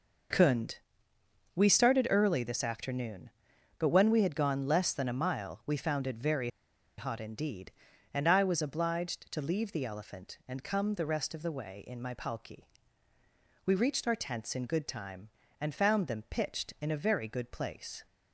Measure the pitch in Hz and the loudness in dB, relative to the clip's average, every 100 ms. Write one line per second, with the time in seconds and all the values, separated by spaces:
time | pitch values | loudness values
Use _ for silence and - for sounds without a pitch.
0 | _ _ _ - 165 120 113 - _ _ | _ _ _ 6 6 6 -2 -10 _ _
1 | _ _ _ _ _ - 202 - 240 269 | _ _ _ _ _ 4 4 6 6 6
2 | 226 202 208 151 117 117 120 113 - 127 | 4 4 4 2 -2 -2 -4 -4 -4 -4
3 | 120 95 98 _ _ _ _ _ 156 175 | -4 -8 -14 _ _ _ _ _ 4 6
4 | 214 226 190 147 143 139 135 160 180 - | 6 6 4 2 0 0 2 2 2 -2
5 | 127 123 170 131 95 82 - 147 165 143 | -2 0 -2 -2 -6 -8 -2 -2 0 -2
6 | 131 113 143 151 120 _ _ _ _ - | -2 -2 -2 0 -2 _ _ _ _ -8
7 | 131 113 110 110 151 95 92 _ - - | -6 -6 -6 -4 -4 -6 -12 _ -20 -20
8 | _ 143 151 190 196 170 147 156 170 170 | _ 0 4 4 4 2 -2 -2 -2 -2
9 | 175 - - - 139 196 214 156 123 107 | -4 -8 -6 -4 -2 -2 -2 -4 -4 -6
10 | - 95 90 - - 131 - 196 208 202 | -10 -14 -14 -18 -10 -8 -2 0 0 -2
11 | 151 156 - 156 165 143 98 98 - 123 | -2 -2 -4 -4 -4 -4 -8 -10 -10 -8
12 | 123 127 143 117 - - _ _ _ _ | -6 -6 -4 -6 -8 -18 _ _ _ _
13 | _ _ _ _ _ _ - 190 254 - | _ _ _ _ _ _ 0 2 2 0
14 | - 226 - 120 - 127 123 160 143 117 | -2 -2 -2 -6 -4 -4 0 -2 -2 -8
15 | 98 92 107 _ _ _ 151 - 202 214 | -8 -10 -16 _ _ _ -6 0 2 2
16 | 151 110 - - - - - - 151 151 | 0 -4 -4 -4 -4 -6 -10 -6 -4 0
17 | 190 180 110 127 120 - 135 - - - | 0 0 -2 -4 -6 -6 -6 -6 -14 -16
18 | - _ _ | -18 _ _